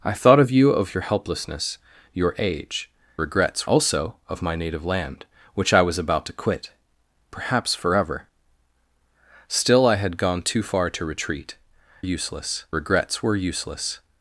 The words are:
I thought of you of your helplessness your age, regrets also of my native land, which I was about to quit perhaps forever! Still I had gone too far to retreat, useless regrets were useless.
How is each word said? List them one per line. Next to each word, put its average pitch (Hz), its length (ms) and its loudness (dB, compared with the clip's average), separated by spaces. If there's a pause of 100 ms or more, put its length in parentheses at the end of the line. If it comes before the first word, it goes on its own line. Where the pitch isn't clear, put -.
I 107 100 -2
thought 131 260 8
of 135 100 6
you 131 220 6
of - 240 -2
your 92 80 -2
helplessness - 760 -4 (340)
your 87 280 0
age, 90 500 -4 (300)
regrets - 480 -2
also 107 520 0 (120)
of - 140 -8
my 85 120 -4
native 82 300 -6
land, 85 400 -4 (300)
which 98 180 0
I 95 80 8
was 87 180 2
about 80 280 -2
to - 60 -12
quit - 380 -6 (600)
perhaps - 440 -4
forever! 87 520 -2 (1200)
Still 127 400 4
I 110 80 6
had 95 220 -2
gone 90 260 -2
too 107 220 -2
far 90 260 0
to - 140 -8
retreat, 76 520 -8 (440)
useless - 760 -6
regrets 80 480 0
were 110 120 2
useless. - 680 -6 (200)